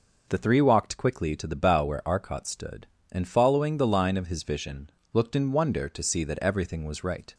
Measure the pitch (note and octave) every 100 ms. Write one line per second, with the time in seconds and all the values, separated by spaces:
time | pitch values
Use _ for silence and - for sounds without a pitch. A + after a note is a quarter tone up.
0 | _ _ _ F#2+ G#2+ B2+ C#3 G#2+ - -
1 | B2+ - D#2+ D2+ D#2+ D2 F#2+ E2 D2 C#2+
2 | D#2 F#2+ - C#2+ - - - - - _
3 | _ F#2 F2 A#2+ B2 C#3+ D3+ D3+ B2+ G2
4 | F#2 F#2+ E2+ E2+ - D2 - C#2 C#2+ _
5 | _ A2+ A#2 C#3 C#3 C#3 D#3+ E2+ C#2 -
6 | - F2 D2+ D2+ F#2 G2+ E2+ E2 D2+ D2+
7 | F#2 F2 -